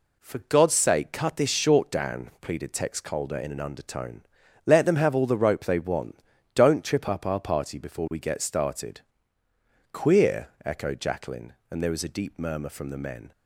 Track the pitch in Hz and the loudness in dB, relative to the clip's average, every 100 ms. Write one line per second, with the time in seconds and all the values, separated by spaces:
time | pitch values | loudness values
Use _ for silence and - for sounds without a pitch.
0 | _ _ - 127 - 147 160 - - 80 | _ _ -12 -12 4 6 6 4 4 2
1 | 71 - 160 - 143 - 151 147 - 80 | 0 -4 -4 -2 -2 0 4 4 4 -4
2 | 69 62 60 _ - 82 67 - - - | -4 -6 -12 _ -8 -6 -6 -6 -6 -8
3 | - 78 69 71 69 71 71 69 - - | -6 -6 -4 -6 -6 -6 -8 -10 -10 -10
4 | 62 55 _ _ _ _ - 160 156 156 | -10 -12 _ _ _ _ 4 6 6 2
5 | 156 131 131 117 110 95 - 87 87 85 | 2 2 2 4 4 2 0 -2 0 -4
6 | 58 - _ _ _ - 127 156 - 143 | -4 -14 _ _ _ 6 6 6 0 -2
7 | - 95 98 98 - 78 69 73 - - | -2 -4 -2 -4 0 -2 -2 -10 -12 -6
8 | 80 80 78 - - 85 71 - 58 50 | -6 -4 -4 -4 -4 -2 -2 -4 -12 -14
9 | _ _ _ _ _ _ _ _ _ - | _ _ _ _ _ _ _ _ _ -2
10 | - 196 143 50 60 _ - 78 76 67 | 4 6 6 2 -10 _ -8 -6 -6 -4
11 | - - - 62 58 - _ 82 85 80 | -6 -6 -8 -12 -12 -20 _ -4 -4 -4
12 | 85 98 101 - 82 78 73 - 69 69 | -6 -6 -8 -6 -6 -6 -8 -10 -10 -8
13 | 69 62 53 _ | -10 -12 -16 _